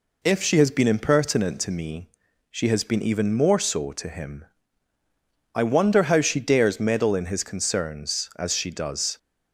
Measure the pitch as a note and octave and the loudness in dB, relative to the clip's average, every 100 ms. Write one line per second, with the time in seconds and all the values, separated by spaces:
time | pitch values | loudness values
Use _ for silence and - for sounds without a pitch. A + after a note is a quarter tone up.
0 | _ _ D#3+ F#3+ - E3 C#3+ C3 A#2+ G#2+ | _ _ 0 0 4 6 6 4 2 2
1 | - D3 D3 B2 F#2+ - - F2 D#2+ D#2+ | 2 2 2 -2 -2 -4 -6 -6 -8 -10
2 | F#2 _ _ _ _ - A#2 G#2+ - A2 | -14 _ _ _ _ -4 0 0 0 -2
3 | A2+ G#2+ G#2 A2+ D#3 G3 - - C#2+ - | 0 0 0 2 2 2 0 -4 -6 -8
4 | E2 - C#2+ C#2+ - _ _ _ _ _ | -10 -10 -10 -12 -18 _ _ _ _ _
5 | _ _ _ _ _ A#2 A#2 C#3+ G3+ G#3 | _ _ _ _ _ -4 2 2 4 2
6 | D3+ D#3+ C#3+ C#3+ A#2+ C3+ A2 F#2 A2 A2+ | 4 2 2 -2 2 4 4 2 -2 2
7 | A2+ F#2+ F2 F#2+ - F#2+ - G2+ D#2+ D2+ | 2 0 -2 -6 -6 -6 -4 -2 -4 -8
8 | D2 - - - F2 - F2+ D#2+ D2+ C#2 | -6 -6 -8 -8 -4 -4 -6 -6 -6 -4
9 | - - _ _ _ | -6 -8 _ _ _